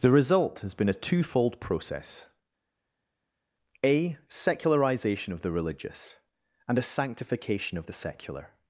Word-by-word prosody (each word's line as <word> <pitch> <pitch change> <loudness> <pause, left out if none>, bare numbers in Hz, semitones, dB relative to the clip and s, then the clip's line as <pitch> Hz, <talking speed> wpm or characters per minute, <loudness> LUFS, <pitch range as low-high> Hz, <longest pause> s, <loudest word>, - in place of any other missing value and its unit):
The 125 - +7
result 145 +6 +5
has 100 -2 -6
been 105 0 +1
a 95 - +1
twofold 145 - +1
process, - - -3 1.6
a, 150 +3 +3
secularization 130 - +2
of 85 - -11
the 90 - -3
religious 80 -3 -4 0.5
and 120 +1 +2
a 125 - +4
sanctification 120 -8 -1
of 80 - -9
the - - -11
secular. - - -3
125 Hz, 125 wpm, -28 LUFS, 100-145 Hz, 1.6 s, The